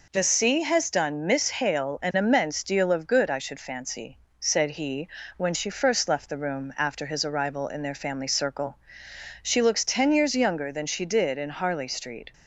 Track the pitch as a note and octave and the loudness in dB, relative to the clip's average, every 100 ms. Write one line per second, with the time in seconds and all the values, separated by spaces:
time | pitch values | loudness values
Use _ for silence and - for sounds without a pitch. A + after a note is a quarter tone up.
0 | _ G3 F3+ - A3+ C#4+ D4 E4 - F#3 | _ 0 2 4 4 4 4 2 2 0
1 | D3+ D3 D#3+ C#4+ - - A#3 D3 C3+ C#3+ | 0 0 2 2 2 0 0 2 -2 -2
2 | C#3+ F#3+ G#3 C4 D#3 - - G3 F#3 E3+ | 0 2 4 4 4 -4 0 2 4 2
3 | D#3+ - G#3 C3+ - C#3+ - B2+ B2+ - | 4 2 4 -2 -6 -10 -8 -8 -8 -10
4 | A2+ - _ _ - F3+ D3+ D3 D3 C3+ | -12 -16 _ _ 0 2 2 0 -4 -4
5 | E3+ - - - F3+ F3 G3+ - C4+ A#3+ | -6 -12 -16 -4 -2 0 -4 2 2 2
6 | - D3 - C#3+ C#3+ C3+ C3+ - D3 - | 0 0 -2 -4 -4 -4 -6 -2 -2 -2
7 | C#3+ D3+ D3+ D3 C#3+ C#3+ C#3 D3+ C#3+ C#3 | -6 -4 -2 -2 -2 -2 -6 -4 -6 -4
8 | D3 C3+ C3 - C#3+ - C#3+ - - - | -6 -4 -2 -2 -2 -2 -6 -8 -20 -20
9 | - - - - - B3 A#3 A3 - A3 | -18 -16 -16 -10 0 4 4 2 -2 2
10 | C#4 D4+ D4 B3+ A#3 E3 C#3+ C#3+ D3+ - | 4 4 4 4 2 2 -4 -4 -6 -4
11 | F3 A3 D#3+ C3 D3 D3 F#3 E3 B2+ - | 0 2 2 -2 -6 -2 -2 0 -4 -6
12 | C3 A#2 - _ | -8 -12 -14 _